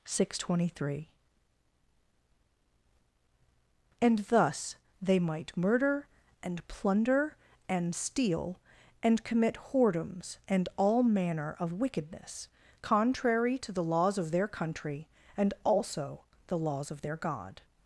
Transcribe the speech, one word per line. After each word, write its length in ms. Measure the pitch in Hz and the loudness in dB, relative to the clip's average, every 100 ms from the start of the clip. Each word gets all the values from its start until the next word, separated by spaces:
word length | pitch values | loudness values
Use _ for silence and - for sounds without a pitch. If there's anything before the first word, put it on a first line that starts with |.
Six 360 | - - 190 - | -6 -2 -2 -2
twenty 400 | - 175 170 - | -2 0 0 -2
three 320 | 143 143 156 _ _ _ _ _ _ _ _ _ _ _ _ _ _ _ _ _ _ _ _ _ _ _ _ _ _ _ _ _ | -6 -6 -10 _ _ _ _ _ _ _ _ _ _ _ _ _ _ _ _ _ _ _ _ _ _ _ _ _ _ _ _ _
And 200 | 240 220 202 | 4 4 4
thus 460 | 233 147 - - - _ _ | 4 4 0 -12 -14 _ _
they 180 | 185 190 | 2 4
might 360 | 170 160 - - | 4 -4 -6 -2
murder, 520 | 180 247 277 285 285 _ _ _ | 2 4 2 0 -6 _ _ _
and 240 | 180 175 - | -8 -8 -10
plunder, 680 | - 202 196 226 269 302 - _ _ - | -4 0 2 4 2 0 -6 _ _ -4
and 260 | 185 175 | -2 -2
steal, 680 | 175 - - 233 160 - 180 _ - - _ | -4 -6 -2 0 0 -4 -10 _ -20 -20 _
and 180 | 226 226 | 2 2
commit 320 | - 226 226 - | 2 2 2 -2
whoredoms 840 | - 269 233 165 160 185 - - - | -2 4 4 2 -4 -10 -14 -16 -2
and 200 | 190 175 - | 0 0 0
all 260 | 196 233 | 2 4
manner 540 | 240 202 175 160 151 - | 4 2 0 -2 -6 -6
of 140 | 170 | -6
wickedness, 760 | 175 262 - 151 - - - - _ - _ | -2 -2 -4 -8 -14 -16 -16 -18 _ -20 _
contrary 760 | - 214 233 262 247 226 240 262 | 0 2 2 2 0 2 0 -2
to 160 | - | -4
the 100 | 185 | -4
laws 360 | 165 165 185 196 | 0 2 2 0
of 120 | 160 | -2
their 160 | 175 202 | 0 -2
country 640 | - 160 160 151 143 - _ - - | -4 -6 -6 -8 -8 -12 _ -14 0
and 180 | 202 - | 0 0
also 580 | - - - - 139 139 _ _ - | 2 2 2 -6 -8 -10 _ _ -4
the 100 | 175 | -2
laws 320 | 156 139 147 | -2 -2 -6
of 100 | 147 | -8
their 160 | 147 160 | -8 -4
God. 460 | 170 131 92 - _ _ | -4 -6 -10 -16 _ _